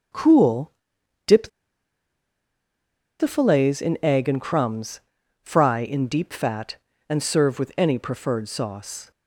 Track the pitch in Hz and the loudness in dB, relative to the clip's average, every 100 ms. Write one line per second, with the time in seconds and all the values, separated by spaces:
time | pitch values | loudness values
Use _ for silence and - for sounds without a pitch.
0 | _ - 302 311 143 113 147 _ _ _ | _ 0 6 6 6 2 -8 _ _ _
1 | _ _ - 220 - _ _ _ _ _ | _ _ 4 4 4 _ _ _ _ _
2 | _ _ _ _ _ _ _ _ _ _ | _ _ _ _ _ _ _ _ _ _
3 | _ _ 302 - 254 143 135 143 - 165 | _ _ -4 0 2 4 2 0 -4 -2
4 | 160 135 131 135 - 165 120 110 107 - | 0 0 0 -4 -2 -2 -2 -4 -10 -16
5 | _ _ _ _ - 170 139 117 120 139 | _ _ _ _ -2 2 2 0 -4 -4
6 | 127 147 180 - 127 107 113 - _ _ | -2 -4 -6 -6 -6 -4 -12 -18 _ _
7 | _ 151 - 160 143 123 131 - 175 127 | _ -4 -2 0 0 0 -6 -2 -2 -2
8 | - 123 139 117 107 - 110 98 - - | -6 -8 -4 -4 -6 -8 -8 -8 -14 -16
9 | - _ | -18 _